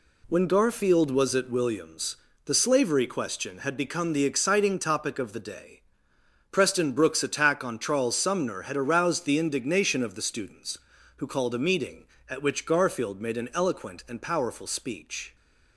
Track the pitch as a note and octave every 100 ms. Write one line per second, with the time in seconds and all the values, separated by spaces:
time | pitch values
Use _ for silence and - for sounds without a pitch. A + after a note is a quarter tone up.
0 | _ _ - E3+ F#3 F#3 A#3 - G3 E3+
1 | D3+ C3 C3 B2+ B2 B2 B2 G#2 E2 D#2+
2 | - - _ _ - C#3+ A#3+ C4 A3+ C#3+
3 | A#2 - G2+ - G#2+ F2+ C3+ C3 C#3 E3
4 | E3+ D3 C#3 - - G#3 G3+ F#3 D#3+ D3+
5 | D3 C3+ A#2 G#2+ G#2 F#2+ - - _ _
6 | _ _ _ _ _ - F#3+ F#3 D#3 B2
7 | D#3 - C#3+ - D3 C#3 B2+ A2+ - D3
8 | B2 - F#3 G3 B2+ F#2+ G2+ C#3 C3+ E3+
9 | F3 D#3 - D3 E3 C#3+ A#2+ F#3 F#3+ C3+
10 | A#2 F#2+ - A#2+ F#2+ - - - _ -
11 | - - C#3 C#3 B2 A#2+ D#3+ F#3 G#2+ -
12 | - _ - C3 C#3+ C#3 - E3 F#3 -
13 | G#2+ G2 A2+ A#2 A#2+ E3+ F#3 - G#2 A2
14 | - A#2+ - E3+ A#2 - G2 - C#3 F#2
15 | - - - _ _ _ _